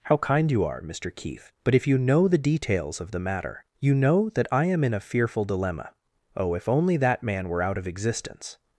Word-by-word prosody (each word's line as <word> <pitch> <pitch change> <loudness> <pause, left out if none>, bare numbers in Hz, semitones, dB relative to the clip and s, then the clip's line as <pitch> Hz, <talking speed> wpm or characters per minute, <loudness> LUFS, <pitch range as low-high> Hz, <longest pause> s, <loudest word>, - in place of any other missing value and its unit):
"How 150 - +4
kind 150 +3 +2
you 120 -8 +2
are, - - -5
Mister - - -9
Keefe. - - -12
But 120 - +3
if 130 - +5
you 135 -2 +4
know 145 +9 +4
the 175 - +5
details 140 - -1
of - - -12
the 90 - -5
matter, 90 -3 -6
you 140 0 +3
know 170 +11 +4
that 120 - +2
I 130 +5 +3
am 180 -4 +1
in 125 -4 +1
a 105 - -2
fearful 115 0 -1
dilemma. 95 -4 -4 0.4
Oh, 90 -3 -2
if 90 - -8
only 165 +9 +3
that 125 -4 +1
man 95 -5 -3
were 85 +1 -2
out 95 +2 -2
of 95 -1 -6
existence!" 100 +6 -6
120 Hz, 225 wpm, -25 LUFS, 95-145 Hz, 0.4 s, if